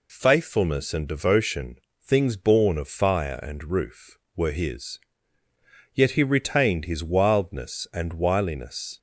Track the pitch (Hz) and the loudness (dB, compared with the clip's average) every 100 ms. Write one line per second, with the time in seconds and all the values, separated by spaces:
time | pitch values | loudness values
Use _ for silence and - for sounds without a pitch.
0 | _ - 131 151 - 113 90 71 - 82 | _ 0 4 4 2 0 0 -2 -4 -6
1 | 73 76 90 107 104 - 65 58 _ _ | -6 -2 2 2 2 -6 -10 -14 _ _
2 | - 135 135 104 107 110 107 78 69 - | 0 2 2 0 4 4 4 0 -6 0
3 | 98 92 71 64 62 73 73 92 67 - | 2 2 -2 -6 -10 -10 -4 -4 -4 -10
4 | - _ _ - 80 73 80 58 - - | -20 _ _ -4 -4 -2 -6 -6 -14 -16
5 | _ _ _ _ _ _ _ - _ - | _ _ _ _ _ _ _ -20 _ 2
6 | 131 - 139 139 - 143 123 85 80 78 | 2 4 2 0 0 0 2 0 -4 -6
7 | 80 90 101 107 90 69 60 - - 87 | 0 2 4 2 0 -10 -10 -12 -10 -6
8 | 85 80 87 95 95 71 62 - - - | -6 -2 0 0 -2 -6 -10 -12 -14 -14